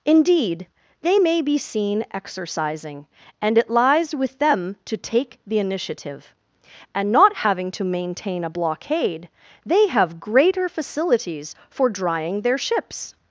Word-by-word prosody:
Indeed, 305 - +4 0.4
they 370 +5 +4
may 335 -3 +3
be 290 0 +1
seen 210 -4 -2
exercising, 155 -6 -6 0.4
and 215 +2 +3
it 230 - +3
lies 280 +7 +3
with 265 -2 -3
them 200 -11 +1
to 220 - -4
take 245 +4 -3
the 215 +1 -1
initiative; 190 -7 -6 0.6
and 200 +2 -1
not 400 - +6
having 185 -3 0
to 195 - -6
maintain 180 0 -4
a 165 - -4
blockade, 170 - -3 0.4
they 415 +5 +5
have 180 - +1
greater 350 - +3
facilities 240 - -2
for 260 -2 +1
drying 180 -1 -3
their 245 +4 +1
ships. 460 - -4
215 Hz, 135 wpm, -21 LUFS, 180-295 Hz, 0.6 s, not